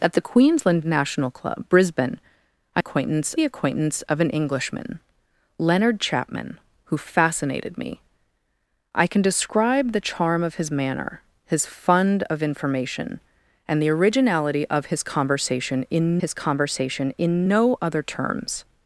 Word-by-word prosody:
At 170 Hz, +1 st, +2 dB
the 170 Hz, -, +3 dB
Queensland 245 Hz, -, +4 dB
National 145 Hz, -4 st, 0 dB
Club, -, -, -8 dB
Brisbane, 175 Hz, -9 st, +3 dB, 0.6 s
I -, -, +2 dB
acquaintance 155 Hz, -1 st, -1 dB
the 325 Hz, -2 st, +2 dB
acquaintance 155 Hz, -, -2 dB
of 155 Hz, -1 st, -2 dB
an 170 Hz, -3 st, +2 dB
Englishman, 145 Hz, -4 st, -4 dB, 0.6 s
Leonard 200 Hz, +7 st, +3 dB
Chapman, -, -, -3 dB, 0.3 s
who 155 Hz, -, -2 dB
fascinated 160 Hz, -3 st, 0 dB
me. -, -, -9 dB, 0.9 s
I 170 Hz, -, +5 dB
can 205 Hz, +2 st, +1 dB
describe 225 Hz, +7 st, +2 dB
the 210 Hz, -2 st, -1 dB
charm 170 Hz, -2 st, 0 dB
of 165 Hz, -2 st, -3 dB
his 165 Hz, -4 st, -4 dB
manner, 135 Hz, -2 st, -4 dB, 0.2 s
his 160 Hz, -1 st, 0 dB
fund 190 Hz, +2 st, +2 dB
of 155 Hz, -1 st, -2 dB
information, 140 Hz, -4 st, -4 dB, 0.5 s
and 155 Hz, 0 st, +1 dB
the 155 Hz, -, +2 dB
originality 160 Hz, -, +2 dB
of 150 Hz, -2 st, -1 dB
his 165 Hz, -3 st, -2 dB
conversation 135 Hz, -2 st, -1 dB
in 165 Hz, +2 st, +1 dB
his 175 Hz, -3 st, -2 dB
conversation 140 Hz, -2 st, -2 dB
in 175 Hz, +2 st, +1 dB
no 230 Hz, +5 st, +4 dB
other 160 Hz, -2 st, -1 dB
terms. -, -, -5 dB
165 Hz, 135 wpm, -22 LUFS, 145-185 Hz, 0.9 s, I